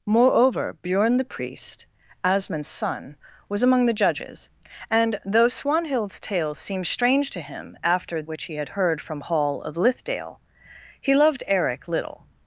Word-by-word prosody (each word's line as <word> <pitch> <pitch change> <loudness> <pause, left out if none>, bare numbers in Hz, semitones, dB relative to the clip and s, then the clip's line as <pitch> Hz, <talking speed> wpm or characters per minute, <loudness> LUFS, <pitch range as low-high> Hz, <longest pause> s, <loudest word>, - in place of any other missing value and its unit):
Moreover, 240 +3 +4
Björn 205 +7 +2
the - - +1
Priest, 260 - -8 0.4
Asmund's 185 -5 +1
son, 150 -1 -2 0.3
was 205 0 0
among 250 0 +5
the 235 - +3
judges, 210 -1 -1 0.4
and, 225 -1 +2
though 225 +4 +4
Swanhild's 280 - 0
tale 160 -7 -2
seemed 185 +3 -3
strange 270 +3 +3
to 175 - -6
him 140 -2 -12
after 170 -2 0
which 160 -1 -7
he 160 -4 -8
had 150 -1 -4
heard 175 -6 0
from 155 -3 -8
Hall 145 -3 -1
of 150 - -8
Lithdale, 250 - -1 0.6
he 275 -1 +3
loved 295 -1 +4
Eric 175 -7 0
little. 165 - -4
200 Hz, 150 wpm, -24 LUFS, 165-245 Hz, 0.6 s, among